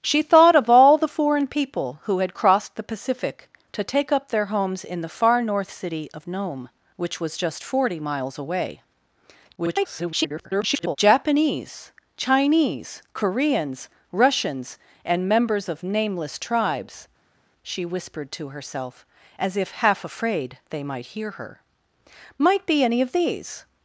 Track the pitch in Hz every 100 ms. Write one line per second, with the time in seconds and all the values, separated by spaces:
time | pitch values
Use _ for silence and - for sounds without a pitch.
0 | - 294 302 320 330 330 233 240 269 302
1 | 302 - 294 294 277 302 269 - 131 143
2 | - 185 185 - 208 196 - - - 220
3 | - 247 - - - _ _ - 202 269
4 | - - - 214 202 208 190 185 - 175
5 | 160 - 233 240 226 202 190 - 180 160
6 | 151 165 - 185 196 135 123 _ _ -
7 | 175 - 160 - 170 - - 262 254 170
8 | 151 143 131 143 139 180 143 73 _ _
9 | _ _ _ - _ - 170 170 403 -
10 | 170 156 143 151 - 190 208 - - 139
11 | 208 262 302 294 311 147 - - - _
12 | _ - - 269 285 320 277 131 104 -
13 | _ - 202 208 302 233 147 131 - _
14 | _ 180 262 - 170 135 123 - _ _
15 | - 175 185 220 233 208 190 156 180 208
16 | 214 180 147 - - 233 196 131 98 -
17 | - _ _ _ _ _ - - 175 180
18 | - 160 139 - 143 143 - 139 127 -
19 | _ _ - - 196 196 190 - 220 196
20 | 165 - 226 190 127 135 _ 156 143 131
21 | 123 214 214 - 113 - _ _ _ _
22 | _ - - - 311 392 - 302 247 240
23 | 254 349 330 110 - - - _